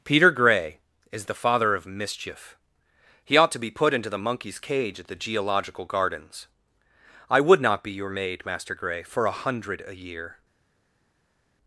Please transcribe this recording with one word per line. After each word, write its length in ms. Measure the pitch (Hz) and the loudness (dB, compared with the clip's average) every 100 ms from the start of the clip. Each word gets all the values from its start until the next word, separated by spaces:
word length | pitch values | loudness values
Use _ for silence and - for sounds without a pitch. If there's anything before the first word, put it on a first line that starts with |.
Peter 280 | - 147 180 | 2 6 6
Grey 480 | 127 120 104 80 - _ _ _ | 6 4 4 0 -12 _ _ _
is 140 | 107 | -12
the 100 | 101 | -8
father 400 | 104 123 120 110 | -2 0 2 2
of 100 | 98 | 0
mischief! 720 | 90 98 104 - 92 - - - _ _ _ _ _ _ | -6 -10 -8 -8 -12 -14 -20 -20 _ _ _ _ _ _
he 140 | _ 143 | _ 6
ought 140 | 160 | 6
to 80 | 127 | 2
be 100 | 113 | -8
put 240 | - 151 | 0 2
into 160 | 131 107 | 2 -4
the 80 | 101 | -4
monkey's 400 | 107 123 101 - | -4 -4 -8 -14
cage 420 | - 139 117 90 | -4 -4 -4 -8
at 60 | |
the 100 | 87 | -14
GEOlogical 720 | 90 - 110 101 98 95 - 87 | -10 -4 -4 0 -2 -2 -12 -4
gardens! 600 | 98 92 80 78 - - _ _ _ _ _ - - - | -2 -2 -4 -12 -20 -20 _ _ _ _ _ -20 -20 0
I 100 | 131 | 2
would 220 | 147 185 | 6 6
not 220 | 123 101 | 6 0
be 80 | 110 | -4
your 180 | 98 98 | -8 -6
maid, 340 | 98 95 90 | -4 -4 -6
Master 300 | 95 90 - | -8 -8 -8
Grey, 300 | 95 92 85 | -8 -6 -6
for 240 | 82 - 107 | -6 -2 -2
a 40 | |
hundred 520 | 95 135 120 101 92 | -2 -6 -6 -8 -10
a 80 | - | -10
year." 460 | 95 90 85 85 - _ _ _ _ _ _ _ _ _ _ _ _ | -14 -12 -12 -12 -16 _ _ _ _ _ _ _ _ _ _ _ _